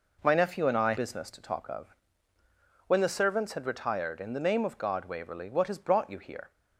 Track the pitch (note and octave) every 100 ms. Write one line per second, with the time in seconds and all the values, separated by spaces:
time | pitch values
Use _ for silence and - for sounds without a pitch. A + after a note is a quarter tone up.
0 | _ _ D3 D#3 F3 F#3 D3 A#2 A2 A2
1 | A#2 F2+ D#2+ - - E2+ - G#1+ - _
2 | _ _ _ _ _ _ _ _ _ F#3
3 | F#3 - G3 G#3 G#3 - C3 B2 B2 G2+
4 | E2+ D#2+ G2+ B2+ E3 A3+ G#3 - G#2+ F#2+
5 | F2+ E2+ E2+ E2+ F#2 C#3+ F#3 F#3+ - G3
6 | - G2 - - - _ _